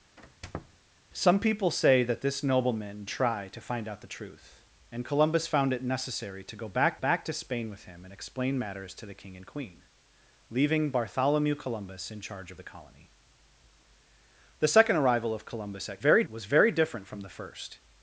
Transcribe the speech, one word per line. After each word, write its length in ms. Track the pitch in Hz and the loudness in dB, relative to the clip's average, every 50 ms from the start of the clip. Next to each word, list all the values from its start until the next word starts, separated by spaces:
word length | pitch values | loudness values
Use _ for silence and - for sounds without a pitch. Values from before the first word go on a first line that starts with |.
| _ _ _ - - - _ _ - - - - - - _ _ _ _ _ _ _ _ - | _ _ _ -20 -20 -20 _ _ -18 -12 -12 -12 -12 -12 _ _ _ _ _ _ _ _ -10
Some 260 | - - 190 185 196 | 2 4 4 4 6
people 300 | 202 220 220 214 208 170 | 2 0 0 2 0 0
say 340 | 143 - - 143 131 127 123 | 0 4 6 6 6 6 6
that 180 | 117 117 - | 2 0 0
this 200 | - 139 135 - | -2 -4 -2 0
nobleman 640 | - 135 131 127 120 127 117 110 107 101 101 104 104 | 0 2 2 4 4 2 0 0 -4 -8 -10 -10 -10
try 420 | 101 - - 131 120 113 104 98 95 | -10 -2 0 0 0 0 -2 -6 -8
to 120 | - 117 | -12 -14
find 280 | - - 123 120 110 107 | -6 -6 -4 -4 -4 -6
out 140 | 104 - | -8 -10
the 40 | - | -12
truth, 540 | 107 - - 110 95 82 - - - - - _ _ _ _ _ _ | -14 -12 -10 -10 -12 -12 -18 -20 -20 -20 -20 _ _ _ _ _ _
and 140 | - 120 120 | -8 -8 -4
Columbus 420 | - 143 143 151 156 156 165 160 | 0 4 4 4 4 4 0 0
found 260 | - - 143 139 135 | 2 2 2 4 2
it 100 | 127 120 | 0 0
necessary 640 | 127 123 131 127 - 131 117 - 113 101 95 95 95 | 0 -2 -2 -2 -4 -6 -8 -8 -8 -8 -10 -10 -12
to 120 | - - | -12 -12
go 120 | 107 117 104 | -10 -10 -4
back 300 | 90 123 139 170 165 | 0 2 2 2 2
back 280 | - - 135 165 165 - | 0 0 0 0 0 -2
to 80 | - | -8
Spain 360 | 147 - - - 123 120 113 110 | -8 -8 -6 -4 -4 -4 -4 -6
with 180 | 101 - - | -8 -12 -14
him 180 | 92 90 87 90 | -18 -16 -16 -16
and 100 | 92 98 | -16 -14
explain 460 | - - - _ 127 127 131 139 131 | -14 -14 -10 _ -2 -2 0 0 -2
matters 340 | 113 101 95 98 98 92 - | -2 -4 -6 -8 -10 -12 -12
to 100 | - - | -12 -12
the 100 | 101 95 | -12 -12
king 200 | - - 98 92 | -12 -14 -14 -14
and 80 | 92 92 | -14 -16
queen, 380 | - - 147 131 95 85 85 - _ _ _ _ _ _ _ _ _ _ _ _ _ | -12 -10 -10 -10 -10 -14 -20 -20 _ _ _ _ _ _ _ _ _ _ _ _ _
leaving 400 | 110 127 143 143 160 156 156 147 | 2 2 4 4 4 2 2 2
Bartholomew 640 | 131 127 113 104 - 131 127 143 147 151 151 147 147 | 2 0 -2 0 0 2 2 4 4 4 2 2 0
Columbus 560 | 147 - 131 117 107 101 90 95 92 - - | -2 -2 -6 -4 -4 -6 -8 -10 -10 -10 -10
in 80 | 110 104 | -10 -10
charge 320 | 98 - 104 95 95 90 | -10 -10 -10 -10 -10 -12
of 80 | 95 | -14
the 60 | 85 92 | -14 -14
colony. 460 | - - 87 76 71 67 69 87 - _ _ _ _ _ _ _ _ _ _ _ _ _ _ _ _ _ _ _ _ _ _ _ _ _ _ - - _ _ | -14 -16 -16 -18 -18 -20 -20 -20 -20 _ _ _ _ _ _ _ _ _ _ _ _ _ _ _ _ _ _ _ _ _ _ _ _ _ _ -20 -20 _ _
The 80 | 160 | 0
second 300 | 151 - 220 220 220 190 | 6 8 6 8 8 4
arrival 360 | 160 139 127 120 120 110 113 110 | 4 6 4 4 4 2 -2 -4
of 120 | 104 - | -4 -6
Columbus 420 | - - 113 104 101 98 95 - | -8 -8 -8 -6 -6 -8 -8 -8
at 140 | - 101 - | -8 -10 0
very 260 | 117 143 165 214 170 | 4 6 6 6 4
was 180 | 135 110 113 101 | 0 -6 -10 -4
very 260 | 101 135 151 196 208 | 4 4 6 6 6
different 340 | 160 160 160 156 - 110 98 | 4 2 0 0 -2 -12 -10
from 140 | - 110 104 | -10 -10 -10
the 100 | 101 101 | -10 -12
first. 480 | - - 101 90 - - - - - - _ _ _ _ | -10 -12 -12 -12 -10 -14 -14 -14 -16 -20 _ _ _ _